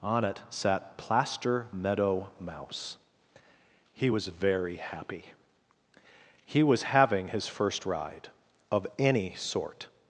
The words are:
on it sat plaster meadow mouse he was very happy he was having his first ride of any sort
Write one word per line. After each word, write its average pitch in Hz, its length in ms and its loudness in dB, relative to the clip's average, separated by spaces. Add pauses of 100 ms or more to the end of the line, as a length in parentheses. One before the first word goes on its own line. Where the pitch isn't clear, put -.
on 110 220 0
it 98 220 -4
sat - 480 -2
plaster 123 760 0
meadow 98 560 0 (100)
mouse 80 560 -12 (960)
he 131 180 0
was 107 200 0
very 90 480 0
happy - 560 -10 (1120)
he 151 160 4
was 139 220 6
having 107 460 4
his 104 200 -4
first - 380 -2
ride 80 420 -6 (420)
of 98 160 0 (120)
any 127 380 2
sort - 500 -6 (240)